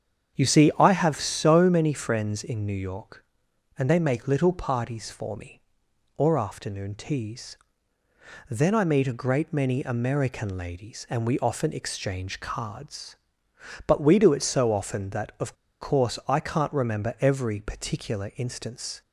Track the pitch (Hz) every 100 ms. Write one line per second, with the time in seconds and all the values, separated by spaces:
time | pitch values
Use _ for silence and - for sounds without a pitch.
0 | _ _ _ - 131 160 151 - 160 175
1 | 175 139 - - 156 165 180 170 156 139
2 | - 113 107 104 180 113 101 98 95 95
3 | - - _ _ _ _ _ - 131 175
4 | 156 120 - 135 180 180 - 123 117 113
5 | - - 107 107 - - _ _ _ _
6 | _ - 147 151 101 - 113 98 98 104
7 | - 143 107 120 - - _ _ _ _
8 | _ _ - - - 110 160 220 175 143
9 | 135 120 127 131 165 147 131 127 143 120
10 | 123 143 131 - 104 92 87 87 104 -
11 | - 120 113 135 120 - 156 147 - -
12 | - 92 92 - - - 110 104 147 -
13 | - - _ _ _ _ - - - 123
14 | 147 202 202 139 - 135 120 101 - 104
15 | 98 104 107 _ 127 _ _ _ - 143
16 | 120 - - 143 - 170 143 147 120 107
17 | 107 - 139 139 120 104 - - - 156
18 | - 107 101 - 123 - 113 120 - -
19 | _